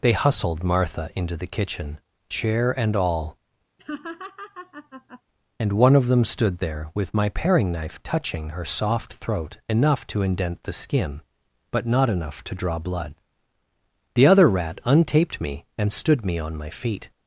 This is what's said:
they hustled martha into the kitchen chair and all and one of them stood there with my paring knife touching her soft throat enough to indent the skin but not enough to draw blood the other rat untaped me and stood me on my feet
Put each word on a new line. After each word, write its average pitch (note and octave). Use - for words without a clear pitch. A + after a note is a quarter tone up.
they A#2+
hustled F2
martha F2
into F2
the F2+
kitchen D2+
chair A#2
and A2
all E2
and G#2+
one A#2+
of B2+
them B2
stood F#2+
there D#2
with G2+
my G#2
paring C#3
knife D#2
touching D#2+
her E2+
soft A2
throat E2+
enough B2+
to G#2
indent F2+
the F2+
skin D2+
but A2+
not B2+
enough E2+
to -
draw F2
blood E2
the B2
other F#3
rat F2+
untaped D#3
me C#2+
and G#2
stood C#3
me F2+
on D#2+
my D2+
feet -